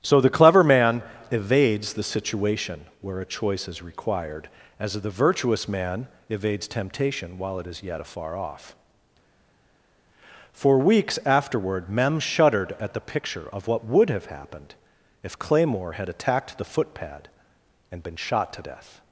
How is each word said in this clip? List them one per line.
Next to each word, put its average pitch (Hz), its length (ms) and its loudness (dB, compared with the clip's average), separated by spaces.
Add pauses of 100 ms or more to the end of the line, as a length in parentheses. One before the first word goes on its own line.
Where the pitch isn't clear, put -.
So 143 160 6
the 123 120 6
clever 170 320 8
man 120 400 4 (260)
evades 110 640 2
the 104 100 -4
situation 101 840 -4 (160)
where 95 180 -6
a 92 60 -6
choice 98 420 -4
is 87 160 -12
required, 82 680 -6 (300)
as 104 140 -4
the 104 180 -6
virtuous 123 560 0
man 98 400 -4 (200)
evades 104 400 -4
temptation 98 720 -6
while 95 220 -6
it 87 80 -10
is 87 160 -12
yet 82 180 -8
afar 82 380 -10
off. 82 400 -10 (1800)
For 139 260 4
weeks 190 480 4
afterward 95 640 0
Mem 131 320 0
shuddered 117 580 2
at 104 160 -8
the 110 60 -4
picture - 520 -8
of 101 140 -10
what 113 180 -2
would 165 260 4
have 101 160 -4
happened 73 500 -16 (480)
if - 120 -10
Claymore 117 580 0
had 95 160 -6
attacked - 500 -4
the 92 60 -6
footpad - 640 -6 (600)
and 87 120 -12
been 85 140 -12
shot - 360 -2
to - 80 -14
death. 71 400 -16 (120)